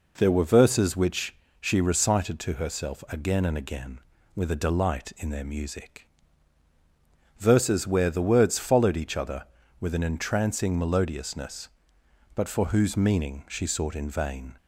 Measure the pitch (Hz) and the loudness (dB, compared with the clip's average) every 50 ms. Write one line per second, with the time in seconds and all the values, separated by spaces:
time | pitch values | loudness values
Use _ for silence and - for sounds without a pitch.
0 | _ _ _ - 104 95 90 90 85 82 113 117 127 123 - - 101 90 90 92 | _ _ _ 2 2 4 4 4 2 6 8 8 8 8 6 2 0 0 2 0
1 | 92 90 - - - - _ _ _ _ _ _ - - - 98 87 90 85 - | 0 0 0 -4 -8 -8 _ _ _ _ _ _ -4 0 2 2 2 2 2 2
2 | - 113 107 101 87 - 82 78 - - 78 73 82 73 - - - 73 69 - | 2 2 2 0 0 -4 -8 -6 -6 -6 -4 -4 -6 -6 -6 -6 -8 -8 -8 -10
3 | - - - 78 76 92 95 95 92 85 78 76 69 - 76 65 64 65 65 62 | -12 -10 -10 -6 -2 0 0 2 0 0 -2 -4 -6 -8 -10 -10 -10 -12 -14 -16
4 | _ _ _ _ _ _ _ 101 92 80 85 71 80 80 85 87 95 92 76 - | _ _ _ _ _ _ _ -6 -2 -2 -2 -2 0 0 0 2 0 0 -2 -4
5 | - - - - - 78 73 71 69 71 73 73 73 73 - - - _ _ - | -8 -12 -12 -8 -8 -6 -6 -6 -6 -6 -6 -6 -8 -8 -10 -14 -16 _ _ -20
6 | _ _ _ _ _ _ _ _ _ _ _ _ _ _ _ _ _ _ _ _ | _ _ _ _ _ _ _ _ _ _ _ _ _ _ _ _ _ _ _ _
7 | _ _ _ _ _ _ _ _ 98 110 120 127 - - 107 87 - 92 95 92 | _ _ _ _ _ _ _ _ 4 6 6 6 6 2 0 0 0 0 2 2
8 | 90 87 80 92 90 98 117 123 113 95 - - - - 131 123 117 101 82 82 | 2 2 2 0 2 4 6 6 4 4 2 -6 0 2 2 4 4 2 0 -2
9 | 78 - - - 67 - 67 67 - _ _ _ _ _ _ _ 92 87 82 85 | -6 -6 -6 -6 -6 -6 -8 -12 -12 _ _ _ _ _ _ _ -6 -4 -2 -2
10 | 85 82 80 78 - - - 104 107 107 101 - - 95 90 87 85 82 90 92 | -2 -2 -4 -4 -4 -2 0 0 0 0 -2 -2 -2 -2 0 0 0 2 2 2
11 | 95 82 78 69 71 - - 73 69 - - - - - _ _ _ _ _ _ | 0 0 -4 -8 -10 -10 -10 -10 -10 -10 -12 -16 -16 -18 _ _ _ _ _ _
12 | _ _ _ _ _ _ - - 101 - - 117 98 76 107 107 107 95 - 101 | _ _ _ _ _ _ -4 -4 -4 -2 0 -2 0 2 2 2 2 2 2 2
13 | 98 104 104 87 76 69 69 71 - - - - - 85 - - 82 76 82 78 | 2 2 2 2 0 -4 -8 -12 -14 -12 -8 -6 -6 -4 -2 -4 -4 -4 -4 -6
14 | 73 76 71 85 76 69 65 65 65 64 65 - _ | -8 -4 -4 -4 -4 -4 -6 -10 -12 -14 -16 -18 _